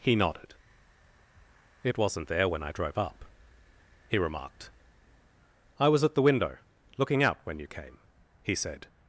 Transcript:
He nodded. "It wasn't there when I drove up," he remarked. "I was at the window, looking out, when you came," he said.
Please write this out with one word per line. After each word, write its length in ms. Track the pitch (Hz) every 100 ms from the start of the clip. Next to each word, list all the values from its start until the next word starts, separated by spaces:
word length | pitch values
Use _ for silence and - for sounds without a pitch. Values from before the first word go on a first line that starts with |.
He 140 | -
nodded. 400 | 113 87 - - - - - - _ - _ _ - - - _ _
"It 120 | 127
wasn't 320 | 117 101 - 76
there 220 | 82 95
when 140 | 80
I 100 | 73
drove 240 | 76 80 104
up," 300 | 92 - - - - - - - _ _ -
he 100 | 107
remarked. 520 | 82 76 67 - - - - _ - - _ _ _ _ _ -
"I 120 | 147
was 120 | 151
at 120 | 151
the 80 | -
window, 340 | 139 131 80 67 _ _ _ -
looking 260 | 135 139
out, 160 | 139 -
when 160 | - 78
you 80 | 73
came," 300 | - 67 69 _ _ _ _
he 120 | -
said. 320 | 92 - 71 - _